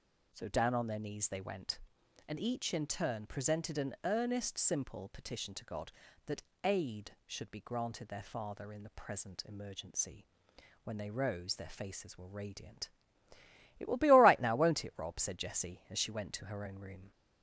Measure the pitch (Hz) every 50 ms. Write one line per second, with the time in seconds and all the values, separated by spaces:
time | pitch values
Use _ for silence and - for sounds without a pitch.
0 | _ _ _ _ _ _ _ - - 104 - 120 113 120 127 120 120 113 107 107
1 | 107 104 104 107 101 - 98 95 95 101 98 98 - - - - - - _ _
2 | _ _ _ - - - 151 - - 233 254 - - - - 160 151 - - -
3 | 180 139 117 107 107 - - 139 131 - 156 165 165 - 151 147 139 135 - -
4 | - 180 208 226 240 240 247 247 233 - - - - - 175 143 123 - - 101
5 | 95 98 - - - - 123 - - - 95 - - - 87 78 78 - - -
6 | - - - - _ - 147 - - _ _ _ - 190 202 190 160 127 107 104
7 | 104 - - _ _ - - - 117 - - 107 - - 120 120 117 117 113 -
8 | 113 - 104 101 98 - - 117 110 104 101 - 104 104 107 104 101 107 _ -
9 | - - 104 98 - 101 90 - - - 104 101 101 101 98 - - 90 - -
10 | - 90 78 104 - _ _ _ _ _ _ - - - - - _ 127 110 104
11 | 104 104 104 127 135 127 95 87 90 92 - - 92 - - - 107 98 95 -
12 | - - - - 90 92 101 104 104 104 95 - - - - - - - _ _
13 | _ _ _ _ _ _ - - - - - - - - - - - - - 247
14 | 302 302 269 262 240 196 151 - 123 113 113 127 160 170 156 - - - _ -
15 | 78 82 - - - - 92 - - 87 - - - 87 90 - - - 95 -
16 | - - 107 110 101 85 - - 95 95 107 101 104 101 98 98 98 95 95 95
17 | 98 101 _ _ _ _ _ _